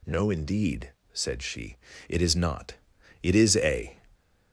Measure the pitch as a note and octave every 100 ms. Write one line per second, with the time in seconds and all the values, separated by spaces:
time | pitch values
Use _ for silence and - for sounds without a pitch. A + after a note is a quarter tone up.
0 | - E2 G#2 F2 C#2+ G2+ F#2+ A#1 - _
1 | _ - - B1+ - - G#1+ - - -
2 | - E2+ F2 E2+ E2+ C2+ - - _ _
3 | - - F2 G2+ A2+ F#2+ D#2 B1+ A#1 -
4 | _ _ _ _ _